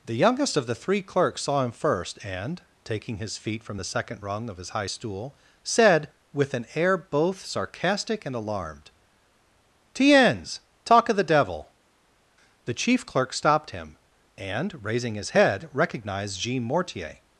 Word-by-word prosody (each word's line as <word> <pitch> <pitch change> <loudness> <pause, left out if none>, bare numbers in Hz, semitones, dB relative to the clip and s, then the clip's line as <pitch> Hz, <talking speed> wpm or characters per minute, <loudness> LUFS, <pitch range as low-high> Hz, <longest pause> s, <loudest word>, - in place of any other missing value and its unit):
The 115 - -6
youngest 255 - +3
of 145 - +1
the 120 0 -3
three 190 - -1
clerks 180 -1 0
saw 140 -2 +1
him 125 - -3
first, - - -3
and, 100 - -7 0.2
taking 110 +1 -7
his 110 -3 -7
feet 110 0 -7
from 105 - -10
the 95 - -9
second 105 +3 -5
rung 105 +4 -7
of 95 -5 -13
his 90 - -11
high 110 -4 -4
stool, 110 +6 -8 0.3
said, 180 -11 +5 0.2
with 140 -1 -1
an 120 -2 -4
air 185 +4 +3
both 170 +5 -1
sarcastic 205 +2 -3
and 135 -4 -6
alarmed:" 90 -9 -7 1.0
Tiens! 275 +1 +6 0.2
talk 235 0 +7
of 230 - +2
the 200 - +3
devil," 140 - +1 0.9
The 120 - -4
chief 245 - +1
clerk 130 -2 -1
stopped 150 -1 +2
him, 80 -1 -13 0.4
and, 110 - -6
raising 115 0 -3
his 100 - -6
head, 185 -4 +3
recognized 105 - -3
Jean 125 +1 -2
Mortier. 175 +9 -4
130 Hz, 160 wpm, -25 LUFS, -, 1.0 s, talk